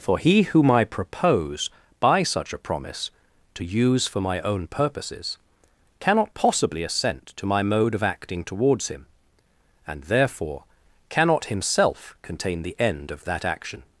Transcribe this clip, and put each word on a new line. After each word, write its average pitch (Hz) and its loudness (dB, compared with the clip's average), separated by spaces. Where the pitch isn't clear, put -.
For - 2
he 196 4
whom 156 4
I 120 6
propose - -2
by 165 4
such - -4
a - -10
promise - -8
to - -8
use 120 2
for - -4
my 92 -2
own 101 -2
purposes - -6
cannot 208 2
possibly 82 0
assent 82 -4
to - -10
my 101 2
mode 107 2
of 101 -4
acting 92 -4
towards 117 0
him 71 -12
and, 73 -10
therefore, 85 0
cannot 160 2
himself - 0
contain 85 -4
the 87 -8
end 76 0
of 76 -12
that 87 -4
action. - -6